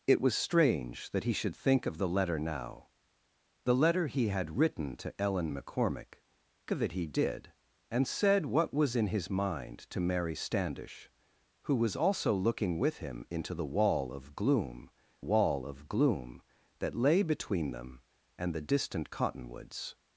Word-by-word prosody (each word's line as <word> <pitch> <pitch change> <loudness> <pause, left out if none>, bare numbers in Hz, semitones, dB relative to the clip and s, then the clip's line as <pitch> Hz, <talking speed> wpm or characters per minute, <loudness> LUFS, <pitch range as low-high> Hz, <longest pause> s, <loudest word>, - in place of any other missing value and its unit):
It 135 - +6
was 130 -4 +4
strange 135 - +2
that - - -1
he - - +2
should - - -2
think 135 -1 +3
of 80 - -3
the 95 - 0
letter 90 -3 +1
now, 75 -2 -6 0.8
the 125 - +5
letter 165 +5 +4
he 130 -6 0
had 95 -3 -3
written 80 - +1
to - - -7
Ellen 90 -7 0
McCormick, 70 - -3 0.5
of - - 0
it - - 0
he 85 -1 -3
did, 75 - -2 0.4
and 125 +3 +1
said 200 -4 +3
what 160 +4 +1
was 145 -4 +2
in 110 -3 +3
his 95 -2 -2
mind 95 -10 -2
to - - -5
Mary 90 -2 0
Standish, - - -4 0.5
who 140 - +2
was 115 -3 +1
also 180 - +2
looking 95 -3 0
with 150 - +1
him 60 -7 -8
into 85 +1 -4
the 85 -1 -3
wall 70 -5 +1
of 70 +1 -12
gloom 100 - 0 0.3
wall 100 -11 +2
of 70 +1 -11
gloom 105 - +1 0.4
that - - -3
lay 145 +11 +5
between 100 - -1
them 60 +1 -11 0.4
and 90 -2 -2
the 80 - -4
distant 80 - -1
cottonwoods. - - -5
95 Hz, 165 wpm, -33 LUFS, -, 0.8 s, It